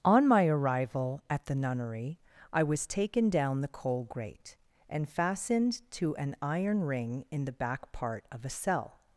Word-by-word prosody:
On 240 +9 +9
my 210 -9 +8
arrival 130 -2 +1
at 145 -1 -2
the - - -3
nunnery 125 +2 -3 0.3
I 160 - +4
was 150 -1 0
taken 215 +3 +2
down 140 -7 +2
the 140 - -2
coal 125 -3 -3
grate, 115 -2 -11 0.3
and 150 0 -3
fastened 230 +9 +1
to 160 -5 -1
an 140 -1 -4
iron 185 +7 +1
ring 125 -2 -3
in 140 -2 -2
the 135 - -5
back 125 +1 -5
part 115 -4 -5
of 130 0 -11
a - - -5
cell. - - -2
140 Hz, 170 wpm, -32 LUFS, 130-175 Hz, 0.3 s, On